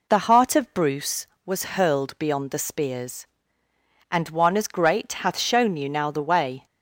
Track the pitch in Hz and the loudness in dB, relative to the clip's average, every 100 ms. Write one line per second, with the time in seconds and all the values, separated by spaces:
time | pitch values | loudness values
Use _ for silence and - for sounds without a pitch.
0 | _ 208 - 233 254 311 247 - 151 139 | _ 0 6 6 6 0 0 0 0 0
1 | - - - _ - 185 - - 175 139 | -6 -8 -10 _ -6 -6 -6 0 2 2
2 | 139 - 156 139 139 151 - - 139 127 | -2 -4 -4 -2 -4 -6 -6 -6 -6 -6
3 | 127 - - _ _ _ _ _ _ _ | -10 -14 -20 _ _ _ _ _ _ _
4 | _ 175 156 160 170 202 208 - 165 202 | _ -2 -2 2 2 2 -2 2 2 2
5 | - - 185 - - 240 233 160 139 147 | -4 -4 -2 -2 0 2 2 -2 -4 -2
6 | 147 151 143 175 135 131 _ _ | -2 -4 0 0 0 -8 _ _